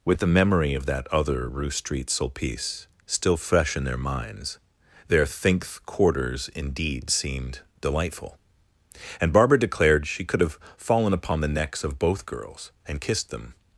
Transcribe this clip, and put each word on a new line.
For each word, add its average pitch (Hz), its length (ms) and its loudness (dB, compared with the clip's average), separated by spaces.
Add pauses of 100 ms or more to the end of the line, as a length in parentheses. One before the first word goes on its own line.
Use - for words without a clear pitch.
With 90 160 2
the 98 80 2
memory 87 460 4
of 67 140 -4
that 67 260 -4
other 71 340 0
Rue 69 260 -4
Street - 380 -6
Sulpice - 760 -6 (180)
still - 320 0
fresh 82 380 2
in 69 80 -2
their 64 140 -4
minds, 64 640 -6 (500)
their 76 180 4
thinkth - 600 -2
quarters 67 680 0
indeed 71 560 -4
seemed 64 520 -4 (180)
delightful; 76 580 -4 (800)
and 82 140 2
Barbara 123 260 8
declared 76 480 4
she - 160 -8
could - 160 -2
have 85 180 2 (200)
fallen 113 360 2
upon 85 280 -2
the 76 100 0
necks 76 320 -4
of 71 160 -4
both 90 280 0
girls - 440 -12 (160)
and 76 140 -6
kissed - 300 -4
them. 57 240 -12 (240)